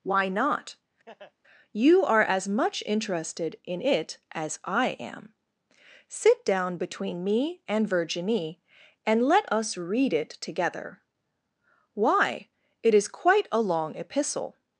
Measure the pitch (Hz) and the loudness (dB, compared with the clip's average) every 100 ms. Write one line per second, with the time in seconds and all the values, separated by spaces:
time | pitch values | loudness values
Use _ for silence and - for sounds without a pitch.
0 | 180 196 190 190 277 - - - _ _ | 0 0 0 0 0 -2 -8 -20 _ _
1 | - 214 190 _ _ - _ 208 269 359 | -20 -20 -20 _ _ -20 _ 2 6 6
2 | - 220 - 190 196 208 359 - - 214 | 6 2 2 0 0 0 -2 -2 -2 -2
3 | 214 170 165 - 160 - - 175 254 254 | -2 -4 -4 -6 -6 -6 -10 -4 0 0
4 | - - _ 175 156 - - 202 240 - | -2 -14 _ -8 -8 -8 -4 -2 -2 -4
5 | 113 - - _ _ _ _ _ - - | -12 -14 -18 _ _ _ _ _ -20 -20
6 | _ - 427 494 - 190 180 175 175 - | _ 2 4 4 2 0 0 -4 -6 -6
7 | 196 175 185 220 294 359 - 214 214 180 | -6 -4 0 0 0 -6 -4 -2 0 0
8 | 165 175 180 226 160 170 _ - - _ | -2 -4 -2 -2 -4 -10 _ -20 -20 _
9 | - 226 254 370 415 214 214 180 170 220 | 0 2 4 2 2 -2 -2 -8 -4 0
10 | 269 160 - - - - 170 - - 185 | 2 0 -2 -10 -8 -2 -2 -2 -14 -16
11 | _ _ _ _ _ _ _ _ _ - | _ _ _ _ _ _ _ _ _ 0
12 | 233 392 139 - - _ _ _ 226 208 | 2 4 2 -2 -12 _ _ _ 4 4
13 | 202 - 349 415 - 220 214 165 156 - | 2 0 2 2 2 -2 0 -2 -2 -8
14 | - 277 294 - 87 _ _ | -6 -4 -2 -4 -8 _ _